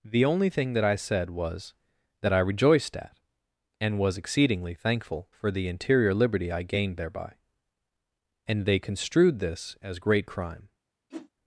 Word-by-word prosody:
The 120 Hz, +3 st, +3 dB
only 185 Hz, +7 st, +3 dB
thing 140 Hz, -7 st, -2 dB
that 110 Hz, -2 st, +1 dB
I 105 Hz, 0 st, +4 dB
said 95 Hz, -2 st, -3 dB
was, 90 Hz, +2 st, -7 dB, 0.5 s
that 100 Hz, -2 st, +1 dB
I 95 Hz, -, +5 dB
rejoiced 110 Hz, +10 st, +4 dB
at, -, -, -14 dB, 0.6 s
and 105 Hz, -1 st, -1 dB
was 100 Hz, -1 st, 0 dB
exceedingly 100 Hz, -8 st, +1 dB
thankful 110 Hz, -2 st, -3 dB
for 105 Hz, -, -3 dB
the 95 Hz, -1 st, -3 dB
interior 100 Hz, +4 st, +2 dB
liberty 100 Hz, -5 st, +1 dB
I 85 Hz, 0 st, -4 dB
gained 100 Hz, 0 st, -2 dB
thereby; 85 Hz, -2 st, -9 dB, 1.1 s
and 105 Hz, -3 st, -2 dB
they 100 Hz, -2 st, +4 dB
construed 120 Hz, -, +2 dB
this 85 Hz, -4 st, -6 dB
as 95 Hz, -2 st, -10 dB
great 105 Hz, +2 st, +2 dB
crime. 90 Hz, +3 st, -10 dB
100 Hz, 150 wpm, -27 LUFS, 90-115 Hz, 1.1 s, I